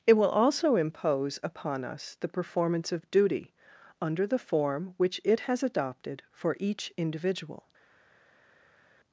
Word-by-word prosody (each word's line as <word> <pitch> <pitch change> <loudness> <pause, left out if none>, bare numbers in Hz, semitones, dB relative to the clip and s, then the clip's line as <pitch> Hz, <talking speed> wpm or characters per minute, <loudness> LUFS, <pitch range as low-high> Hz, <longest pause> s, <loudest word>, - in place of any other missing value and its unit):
It 225 - +12
will 215 -3 +5
also 280 +5 +4
impose 150 -3 0
upon 140 -5 -5
us 140 +4 -9
the - - -3
performance 170 -1 -1
of 175 -1 -5
duty 200 +1 +3 0.5
under 165 +3 0
the 255 +5 0
form 155 - -1
which 180 0 +1
it 220 +2 +4
has 250 -1 -1
adopted 135 - -3
for 165 -3 -2
each 200 +2 -4
individual. 165 +1 -4
175 Hz, 130 wpm, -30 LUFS, 155-200 Hz, 0.5 s, It